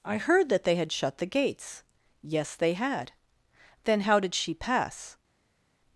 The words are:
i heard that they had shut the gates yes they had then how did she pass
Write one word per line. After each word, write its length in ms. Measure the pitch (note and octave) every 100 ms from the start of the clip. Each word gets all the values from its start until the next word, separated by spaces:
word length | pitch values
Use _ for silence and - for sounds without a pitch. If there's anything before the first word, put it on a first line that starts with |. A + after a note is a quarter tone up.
i 140 | - G#3+
heard 320 | - F#4 D#4
that 140 | F#3+
they 140 | F3+ E3+
had 140 | D#3+
shut 280 | - C#3 -
the 80 | F3
gates 560 | C#4 B3+ - - - _ _ _ _
yes 320 | D3+ D#3 C#3+
they 180 | - E3
had 380 | F3 C4 A3 B2 _ _ _ _ _ - _
then 180 | - G#3+
how 220 | G3 G#3
did 120 | F#3+
she 200 | - -
pass 640 | D#3+ - B3 C#3+ - - - _ _ _ _ _ _ _